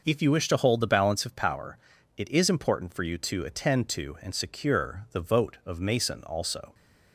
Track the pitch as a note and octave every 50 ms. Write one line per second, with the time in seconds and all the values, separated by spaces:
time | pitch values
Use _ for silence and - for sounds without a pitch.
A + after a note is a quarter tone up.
0 | _ D#3+ D3+ - D#3+ C#3+ D3 D#3+ - - D#3 C3 - C3 A#2 A#2 A#2 G#2 G#2+ G2
1 | G2 G2+ G#2 - - A#2 _ - - F2 C#2 C2+ - - - _ _ _ _ _
2 | _ _ _ - G#2 - C3+ D#3+ F#3 - F#3 D3 - - G#2 B1+ F2 F2+ - -
3 | F2+ E2 E2+ E2+ - - G#2+ F#2 D2+ D2 - - - D3+ C3+ B2+ A2+ - - -
4 | C#2+ C2+ - - - G2 - - - - - - - D3 C3 F#2 C#2 - - F#2+
5 | G#2 - - F#2+ E2+ - A2 A#2+ A2 - - - _ - F2 E2 F#2 G2+ A#2 A#2+
6 | - - - - - - D#2+ E2 E2+ - - - - - _ _ _ _ _ _
7 | _ _